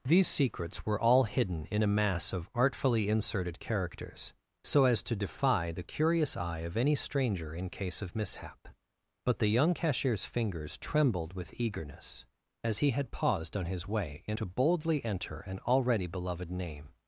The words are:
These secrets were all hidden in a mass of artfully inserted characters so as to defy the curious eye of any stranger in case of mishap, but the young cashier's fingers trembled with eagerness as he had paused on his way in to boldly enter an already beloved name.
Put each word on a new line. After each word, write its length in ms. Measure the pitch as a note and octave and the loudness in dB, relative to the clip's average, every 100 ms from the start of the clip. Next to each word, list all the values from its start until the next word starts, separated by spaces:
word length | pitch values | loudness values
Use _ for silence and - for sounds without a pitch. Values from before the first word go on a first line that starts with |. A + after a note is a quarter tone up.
These 240 | B2+ F3+ | 6 4
secrets 600 | F#3 - C3+ - E2+ - | 6 2 0 0 -6 -4
were 140 | - G#2 | -2 2
all 260 | A2+ B2+ | 4 4
hidden 420 | A#2+ - G2+ E2 D2+ | 4 0 0 -2 -2
in 120 | G#2 | 0
a 40 | G#2 | 2
mass 440 | G#2 G#2 F2+ - | 2 2 0 -2
of 180 | F#2 E2 | -4 -4
artfully 540 | A#2 C3 - C3+ A#2 G2+ | 0 0 2 0 2 2
inserted 500 | A2 - G2+ F2+ E2 | 0 0 -2 -2 -6
characters 720 | - G#2+ F2+ - F2 - - _ _ _ | -4 -2 -2 -6 -12 -10 -14 _ _ _
so 180 | - D3 | 0 4
as 180 | C3 A#2 | 4 2
to 140 | - | 0
defy 560 | G2+ G2 - C3+ G2+ E2+ | -2 -2 0 2 2 0
the 160 | E2+ - | -4 -6
curious 480 | - D#3+ E3+ D3+ | -2 0 2 0
eye 240 | - F2 E2 | 0 -4 -2
of 160 | E2+ | -2
any 180 | G2+ C#3 | 0 2
stranger 640 | D3+ - C#3 C3 F#2 D#2 | 2 0 0 2 0 -2
in 140 | E2 F2+ | -4 -6
case 320 | - F#2 - | -4 -4 -2
of 140 | F2+ | -4
mishap, 520 | A2 G#2 - D#2 - - - _ _ _ _ | -2 -2 -2 -8 -12 -20 -20 _ _ _ _
but 140 | - A#2 | -2 2
the 80 | G#2+ | 2
young 260 | A2 D#3+ | 4 4
cashier's 520 | F3 E3 - C3 A2 | 2 0 0 0 0
fingers 520 | - A#2+ A2+ E2 D2+ - | -2 -2 0 -2 -6 -6
trembled 560 | - D3+ C#3+ F#2 E2 | -2 4 4 2 -2
with 260 | F2+ E2+ - | -6 -6 -2
eagerness 680 | A#2+ F#2+ D2 C#2+ - - - _ _ _ | -2 -2 -8 -8 -10 -10 -14 _ _ _
as 160 | A#2 G#2+ | -2 2
he 120 | C#3+ | 2
had 200 | A#2+ C#3 | 0 -4
paused 440 | - D3 F#2 D#2+ | -2 0 0 -2
on 120 | G2+ E2+ | -2 -2
his 200 | F#2 G2+ | -2 -2
way 360 | G#2+ D#2 C#2+ - | -2 -2 -6 -6
in 100 | |
to 100 | G#2+ | -4
boldly 580 | F#2 G#2 C#3+ F3 D#3+ D#3 | -4 2 2 2 0 0
enter 380 | A#2 F#2+ - D#2 | 0 -4 -4 -8
an 180 | F#2+ F#2+ | -6 -6
already 460 | - C3 B2 A2+ F2+ | 2 2 4 0 0
beloved 440 | F2 F2+ E2+ F2 | -2 -4 -4 -4
name. 380 | F2+ E2+ D2 D2 _ | -4 -4 -8 -12 _